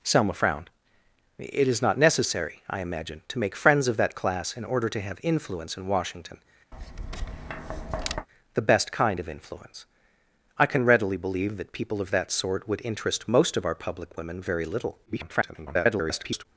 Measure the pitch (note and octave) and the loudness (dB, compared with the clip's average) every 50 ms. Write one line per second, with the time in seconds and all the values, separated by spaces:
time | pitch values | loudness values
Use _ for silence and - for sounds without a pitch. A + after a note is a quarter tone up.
0 | _ - - C3+ G#2+ G2 F2 - - F#2+ D#2 D2 F2 - _ _ _ _ _ _ | _ 4 4 6 6 4 2 2 2 2 2 0 -8 -16 _ _ _ _ _ _
1 | _ _ _ _ _ _ _ - - - - - C#3 C3 A#2+ A2 B2 A2 F#2+ A#2+ | _ _ _ _ _ _ _ -14 -12 -6 0 2 2 4 4 2 2 2 4 6
2 | D3 E3 - - A2+ - - F#2+ E2 D2+ - - _ - - G2 F2+ F2 F2 D#2 | 6 6 6 4 0 0 0 -2 -4 -4 -6 -12 _ -8 -6 -4 -4 -4 -4 -6
3 | D#2+ - D#2 D#2+ _ - - B2+ G#2+ F#2+ - - - D#3 D3 D3 C3 B2 A2+ A2 | -6 -8 -10 -12 _ -8 -4 -2 -2 -2 -2 4 6 6 6 6 4 2 2 2
4 | G#2 - - - - G2 F#2 F2+ F2 - - B2 A2 - B2+ B2+ A2+ A2 - A2+ | 0 0 0 0 -2 0 0 0 -4 -6 -8 -8 -6 -2 -2 0 0 0 -2 -4
5 | F#2+ G2 F2+ - - E3 E3 D3+ - - G2 E2 D#2+ E2 - F#2+ F#2 F#2+ G2+ F#2 | -4 -6 -8 -4 0 0 0 0 -2 -4 -6 -6 -6 -8 -8 -8 -2 0 0 0
6 | E2+ - - F2+ E2+ - D#2+ - _ _ _ _ _ _ - - - - - - | 0 -2 -8 -10 -14 -14 -18 -18 _ _ _ _ _ _ -14 -14 -14 -12 -10 -10
7 | - - - - - - - - - - - - - - - - - - - - | -10 -8 -6 -6 -6 -6 -6 -12 -10 -12 -12 -12 -10 -8 -8 -8 -6 -6 -6 -4
8 | - - - - - _ _ _ _ _ _ - G#2+ G#2 A#2 G2+ - - - - | -4 -4 -6 -6 -8 _ _ _ _ _ _ 0 4 6 4 4 4 -2 0 2
9 | B2+ A2+ F#2+ F2+ E2 E2 D#2 C#2+ - - E2+ F2 - - - - - _ _ _ | 2 2 2 0 -4 -8 -10 -12 -12 -14 -14 -14 -14 -18 -20 -20 -20 _ _ _
10 | _ _ _ _ _ _ _ _ _ _ _ - C#3 - - C#3 B2 A#2+ A#2+ G#2+ | _ _ _ _ _ _ _ _ _ _ _ 2 2 4 4 4 6 8 6 6
11 | G#2 F#2+ G2 F2+ F2 F#2+ F#2+ F#2 F#2+ G#2 G#2+ F#2+ E2 - - - A#2+ - G#2+ G2+ | 6 0 0 -2 -2 -2 0 0 0 0 -2 -4 -8 -8 -6 -8 -4 -4 -2 -4
12 | G2 F2+ G2+ F#2 E2+ - - - - F#2+ F#2+ G2+ - G#2+ G2+ F#2+ - A#2+ G#2+ - | -2 0 0 0 0 0 -4 -2 -2 -2 -2 -2 0 -2 -4 -2 -2 -6 -6 -2
13 | - G2 - - - - A2+ C3 E3+ - - G#2+ F2 E2+ D#2+ - - F#2 F2+ F2 | -2 -2 -2 -2 -2 4 4 4 4 4 0 -2 -2 -2 -4 -2 -4 -6 -6 -6
14 | E2+ - - - E2 E2+ E2+ F#2 F2+ G2+ F2 E2+ E2 D#2+ F#2 B2 - - - _ | -10 -10 -10 -10 -8 -8 -8 -6 -4 -2 -2 0 -2 -2 -4 -4 -4 -4 -8 _
15 | _ _ - - - - - - A2 - - - D#2+ D2 D2+ F2+ E2 A#2 G#2+ G2 | _ _ -8 -8 -8 -2 -2 -2 -2 -2 -6 -14 -12 -2 0 4 4 4 4 4
16 | D#2+ D#2 - - - - - - - _ _ | 0 0 -2 -4 -4 -6 -6 -6 -8 _ _